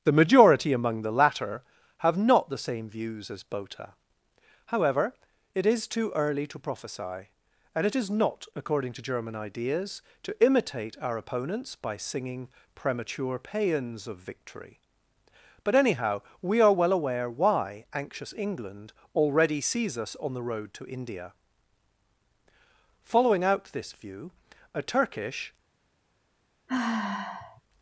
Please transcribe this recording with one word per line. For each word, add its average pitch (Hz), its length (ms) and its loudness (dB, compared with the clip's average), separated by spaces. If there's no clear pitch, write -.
The 160 80 6
majority 160 600 8
among 117 300 0
the 110 80 -2
latter 123 500 2
have 165 200 2
not 220 320 4
the 139 80 -6
same 113 320 -6
views 110 400 -8
as 101 140 -12
Botha. 101 500 -10
However, 175 480 0
it 190 140 0
is 226 200 0
too 226 280 -4
early 147 320 0
to - 120 -14
prophesy, 98 680 -8
and 160 100 -2
it 208 100 -2
is 226 140 -2
not 208 460 -2
according 139 380 -2
to 117 100 -14
German 113 320 -6
ideas 117 680 -6
to - 200 -8
imitate 175 580 0
our 123 160 -4
opponents 135 580 -6
by 107 220 -6
singing 127 520 -8
premature 127 640 -4
paeans 135 720 -4
of 98 120 -10
victory. - 600 -16
But 208 120 0
anyhow 123 460 4
we 202 200 0
are 214 120 8
well 175 180 4
aware 127 380 0
why 120 640 0
anxious - 460 -8
England 110 560 -8
already 151 460 2
sees 185 380 -4
us 110 240 -8
on 139 100 -4
the 127 100 -6
road 110 320 -6
to - 120 -14
India." 110 480 -10
Following 226 380 4
out 196 300 0
this 117 180 -8
view 104 400 -14
a 147 80 -4
Turkish - 680 -4